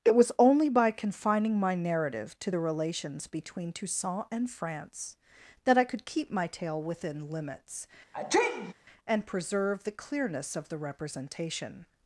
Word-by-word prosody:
It 230 - +8
was 240 0 +8
only 280 +5 +9
by 245 -5 +6
confining 215 0 +1
my 190 -2 +2
narrative 160 -11 -2
to 200 - -3
the 180 -3 0
relations 160 -2 -3
between 170 +2 -8
Toussaint 190 +2 -2
and 245 +2 -2
France 165 - -8 0.5
that 255 -1 +8
I 255 - +9
could 250 -3 -7
keep 315 -2 -3
my 180 -4 0
tale 160 -2 -5
within 155 -2 -6
limits, 150 -4 -8 1.2
and 215 -2 +1
preserve 200 +1 -1
the 210 - -4
clearness 275 -3 -4
of 155 -1 -6
the 165 - -7
representation. 150 +4 -7
180 Hz, 145 wpm, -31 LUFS, 160-220 Hz, 1.2 s, only